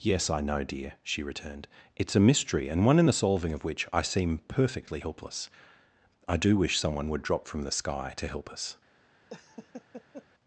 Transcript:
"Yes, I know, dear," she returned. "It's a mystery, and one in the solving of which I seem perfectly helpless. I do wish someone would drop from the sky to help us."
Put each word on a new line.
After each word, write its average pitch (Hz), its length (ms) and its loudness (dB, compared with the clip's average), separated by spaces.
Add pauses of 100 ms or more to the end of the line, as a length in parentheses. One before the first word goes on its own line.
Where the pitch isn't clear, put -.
"Yes, 95 280 2
I 76 100 0
know, 73 220 -2
dear," 69 300 -8 (100)
she - 180 -6
returned. 73 460 -10 (280)
"It's - 200 -4
a 101 120 10
mystery, 80 420 2
and 87 180 4
one 143 100 8
in 170 100 6
the 143 60 6
solving 98 460 2
of 73 100 -8
which 78 260 -4
I 82 120 2
seem 85 440 0
perfectly 101 520 -2
helpless. - 520 -10 (760)
I 87 80 2
do 101 220 4
wish 87 220 2
someone 73 280 -2
would 76 140 -2
drop - 260 -2
from 76 160 -6
the 69 80 -6
sky 69 460 -6
to 73 100 -4
help - 220 -8
us." - 260 -12 (1700)